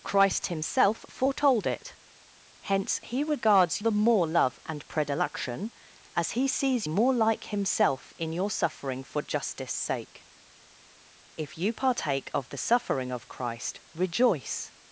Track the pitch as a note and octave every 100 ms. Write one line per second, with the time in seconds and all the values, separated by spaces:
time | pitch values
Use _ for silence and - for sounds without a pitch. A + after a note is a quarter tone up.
0 | - G3 G3 - - D#3+ D#3 - G3+ A3+
1 | - - C4+ - C#4+ A#3+ C3+ B2 - -
2 | - - - - - - - G3 - -
3 | - B3+ D4+ C#4 A3 G3+ F3 - G#3+ G#3
4 | A3 A3 D#3+ D#3+ C3 - - D3+ - -
5 | C#3+ C#3+ D3+ - - B2 A3 - - -
6 | - - E3 A#3+ C4+ - C4+ B3+ D#3 E3
7 | B3 B3 A3 A3 - G#3 G3 - F#3 C3+
8 | - - E3 D#3+ G3+ - D#3+ - C#3 B2+
9 | C3+ D3 C#3+ D3 - - C3 - - B2+
10 | A2 - - - - - - - - -
11 | - - - - D3+ - F#3+ A3+ C4 A#3+
12 | D#3 C#3 - C#3+ B2+ C#3 - A#3+ - C#3+
13 | B2+ B2 - - B2 A#2 - - - D#3+
14 | F3+ E3+ B3 D#3 - - - - -